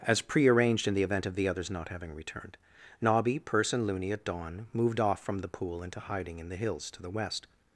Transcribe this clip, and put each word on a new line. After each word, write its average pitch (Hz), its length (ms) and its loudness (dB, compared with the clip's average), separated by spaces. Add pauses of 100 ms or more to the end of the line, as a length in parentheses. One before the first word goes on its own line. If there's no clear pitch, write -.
As 113 180 4
prearranged 120 640 4
in 104 60 2
the 98 100 4
event 95 220 0
of 95 100 -4
the 98 120 2
others 90 220 -2
not 87 200 -6
having 85 240 -10
returned, - 440 -12 (420)
Nobby, 113 400 4
Perce, - 340 2
and 123 120 0
Looney 95 260 -2
at 104 140 -4
dawn 87 480 -6
moved 117 260 2
off 101 240 2
from 98 160 -2
the 92 80 -6
pool 87 360 -6
into 90 160 -10
hiding 87 400 -6
in 82 100 -12
the 92 60 -6
hills 90 360 -4
to - 100 -18
the 90 80 -10
west. 104 380 -6 (280)